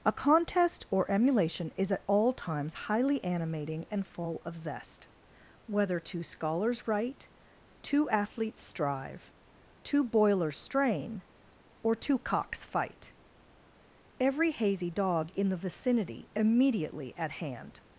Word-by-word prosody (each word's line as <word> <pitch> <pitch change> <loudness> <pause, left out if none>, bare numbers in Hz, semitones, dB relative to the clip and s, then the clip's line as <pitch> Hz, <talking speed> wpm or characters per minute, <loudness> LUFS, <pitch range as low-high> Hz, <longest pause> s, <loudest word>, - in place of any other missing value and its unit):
A 215 - +5
contest 335 +6 +3
or 190 -1 +1
emulation 195 - +3
is 195 +1 -1
at 195 - -1
all 210 +5 +4
times 155 - -5
highly 255 - 0
animating 160 -2 -3
and 200 -2 -2
full 170 -2 -7
of 170 0 -8
zest, 160 -2 -8 0.6
whether 205 -4 +1
two 170 +1 -5
scholars 180 +11 -2
write, 225 +5 -2 0.5
two 290 0 +2
athletes 220 +1 -1
strive, 140 -4 -4 0.5
two 285 0 +3
boilers 205 - +3
strain, 235 -6 0 0.6
or 225 0 +4
two 270 +4 +2
cocks 255 - -2
fight. - - -4 1.1
Every 275 +6 +3
hazy 200 - 0
dog 170 -3 0
in 195 0 +1
the 190 - 0
vicinity 210 +3 -1
immediately 215 - +2
at 160 -3 -3
hand. 145 -7 -9
200 Hz, 125 wpm, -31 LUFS, 165-240 Hz, 1.1 s, A